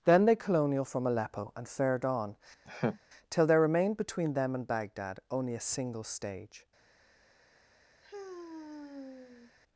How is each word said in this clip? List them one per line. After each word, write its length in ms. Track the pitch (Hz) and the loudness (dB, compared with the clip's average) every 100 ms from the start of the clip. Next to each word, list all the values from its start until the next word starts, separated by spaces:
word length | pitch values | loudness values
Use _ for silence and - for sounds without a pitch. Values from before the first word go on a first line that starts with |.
Then 220 | - 175 | 8 8
they 100 | 208 | 8
colonial 480 | 226 202 170 147 139 | 4 4 2 4 0
from 240 | 135 131 127 | 0 -2 0
Aleppo 460 | 117 110 - 110 - | 0 -2 -6 -8 -10
and 100 | 120 | -12
fared 380 | - 135 127 131 | -2 0 2 0
on, 320 | 127 104 101 - - - - 117 - _ - _ | -2 -4 -10 -20 -20 -18 -2 -2 -2 _ -20 _
till 180 | - 156 | 2 6
there 140 | 160 | 6
remained 380 | 156 165 196 214 | 6 4 2 0
between 340 | 208 - 156 | -4 -2 -2
them 220 | 135 131 | 0 -2
and 120 | 131 117 | -4 -2
Baghdad 540 | 113 104 - 98 92 _ | -4 -4 -6 -8 -8 _
only 220 | 131 127 | -4 -4
a 80 | 117 | -6
single 440 | - - 127 113 | -6 -4 -6 -8
stage. 640 | 110 - 101 95 101 - _ _ _ _ _ _ _ _ _ _ _ _ _ _ _ 415 381 349 339 320 302 302 285 277 269 262 254 240 233 _ _ | -10 -8 -8 -10 -14 -20 _ _ _ _ _ _ _ _ _ _ _ _ _ _ _ -14 -12 -12 -12 -14 -12 -14 -14 -14 -14 -16 -18 -20 -20 _ _